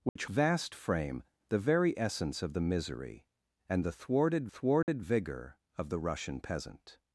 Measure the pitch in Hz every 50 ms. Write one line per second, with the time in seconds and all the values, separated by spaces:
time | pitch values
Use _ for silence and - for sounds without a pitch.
0 | _ 135 _ - - - 95 123 147 160 175 160 - - - - - - 92 82
1 | 76 69 65 62 - _ _ _ _ _ 107 104 98 135 156 175 180 170 - -
2 | 113 104 - - 90 73 69 - 92 80 73 90 85 85 90 85 80 78 67 60
3 | 67 57 55 57 _ _ _ _ _ _ _ _ _ - 95 92 82 85 80 -
4 | - - 127 139 151 165 165 160 135 104 - - - 127 139 156 165 - 156 127
5 | 90 82 120 113 90 78 69 62 62 67 - _ _ _ _ - 82 73 90 85
6 | 78 85 78 - - - 67 67 - - 90 76 - - 50 - _ - - _
7 | _ _